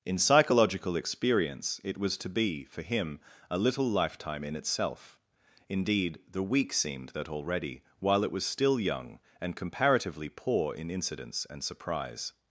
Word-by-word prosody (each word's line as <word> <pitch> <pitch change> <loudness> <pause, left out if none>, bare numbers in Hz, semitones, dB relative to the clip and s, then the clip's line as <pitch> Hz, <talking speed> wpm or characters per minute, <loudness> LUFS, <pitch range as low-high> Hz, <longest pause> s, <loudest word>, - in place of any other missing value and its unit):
In 95 - -2
psychological 115 - +6
experience 85 - 0
it 95 -1 -5
was 100 -1 0
to - - -7
be, 90 - 0
for - - -10
him, 90 -11 -2 0.3
a 90 - 0
little 130 +4 +2
lifetime 75 -8 -1
in 75 +1 -6
itself; 75 - -3 0.5
indeed, 95 -3 +1
the 95 - -3
week 130 +8 +1
seemed 65 -3 0
that - - -7
already, 75 -3 -4 0.2
while 100 +1 +4
it - - -1
was 95 - -2
still 135 -1 +3
young, 65 - -3 0.2
and 90 -1 -5
comparatively 95 - +1
poor - - -1
in 80 +1 -8
incidents 90 0 -4
and 70 -2 -10
surprise. - - -5
95 Hz, 155 wpm, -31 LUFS, 75-110 Hz, 0.5 s, psychological